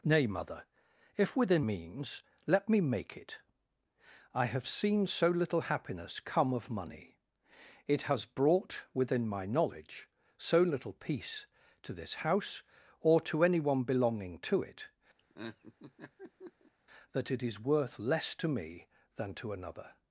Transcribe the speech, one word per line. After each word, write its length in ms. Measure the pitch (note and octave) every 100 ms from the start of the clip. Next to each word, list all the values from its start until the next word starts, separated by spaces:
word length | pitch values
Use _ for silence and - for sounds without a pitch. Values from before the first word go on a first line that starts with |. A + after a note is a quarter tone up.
Nay, 220 | D3+ D#3
mother, 400 | A#2+ F2+ - - - _ _ _ _
if 200 | - G3
within 280 | C4 A3 E3+
means, 640 | A2 F#2+ E2+ A2+ C#3+ - _ _ -
let 200 | F#3+ -
me 140 | G#3+
make 340 | D#3 G#2 -
it. 260 | - - - _ _ _ _ _ _ - - _
I 140 | B2+ A#2+
have 200 | B2+ -
seen 400 | - G#3 G#3 F#3+
so 220 | - F3
little 440 | F3 F3 E3+ -
happiness 460 | D3+ - F2+ F2 -
come 360 | - - C3
of 160 | B2+ -
money; 480 | G#2+ D#2+ D2+ - _ _ _ _ - - - -
it 220 | D3 -
has 160 | C3
brought 600 | - - C#3+ F#3 F#3+ - -
within 340 | C3 B2+ B2+ A2+
my 160 | G2+
knowledge 640 | F#2+ C3 D3 E2 D#2 - - _ _ _
so 240 | - E3
little 320 | F3+ C3+ A2
peace 500 | - - C3+ - - - _ _ _
to 100 | -
this 320 | F2+ D#2+ -
house, 380 | D#3 G3 - - _ _ _ _
or 200 | D#3+ D#3+
to 240 | - D#3
any 160 | F3 F3
one 220 | C#3+ C3+
belonging 560 | B2 B2+ A#2+ A2 F#2 E2+ -
to 140 | F#3+
it, 260 | - - - _ _ _ _ - A2+ - A2+ _ - _ D3+ _ G4 _ F#4 _ _ _ _ - _
that 180 | C3+ B2
it 120 | B2+
is 180 | A#2+ G2+
worth 400 | A#2 D3+ B2+ -
less 340 | A2 D#3+ - -
to 120 | E3
me 380 | B2+ D#2+ F2 - _ _ -
than 180 | G2+
to 180 | F2+ A2
another. 440 | G2 F2 E2 - - _